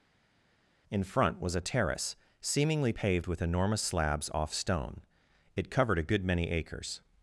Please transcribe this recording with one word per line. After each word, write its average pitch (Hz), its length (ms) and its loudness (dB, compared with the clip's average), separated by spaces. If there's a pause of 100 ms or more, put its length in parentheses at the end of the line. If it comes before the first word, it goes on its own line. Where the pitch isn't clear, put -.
(880)
In 98 140 0
front 107 360 2
was 90 160 -2
a 90 40 2
terrace, - 560 -2 (240)
seemingly 147 520 2
paved 92 360 0
with 87 160 -2
enormous 90 400 2
slabs 76 520 0
off 78 180 -2
stone; - 500 -2 (540)
it 95 140 -2
covered 107 280 2
a 82 40 2
good 98 220 0
many 87 260 0
acres. - 500 -6 (220)